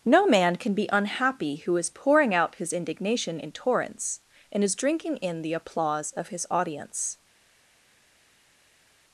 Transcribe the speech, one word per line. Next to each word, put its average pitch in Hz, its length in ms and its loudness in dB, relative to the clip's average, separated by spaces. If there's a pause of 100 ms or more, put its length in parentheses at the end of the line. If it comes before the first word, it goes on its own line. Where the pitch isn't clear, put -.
No 330 200 6
man 185 300 4
can 202 180 -2
be 208 180 0
unhappy 202 640 0
who 175 200 0
is 170 140 -2
pouring 277 420 4
out 170 220 2
his 165 180 -6
indignation 175 680 -4
in 151 120 -10
torrents - 720 -4 (300)
and 202 120 2
is 196 120 2
drinking 311 420 -2
in 165 260 -6
the 160 100 -4
applause 151 600 -2
of - 160 -8
his 175 200 -8
audience. - 720 -4 (1900)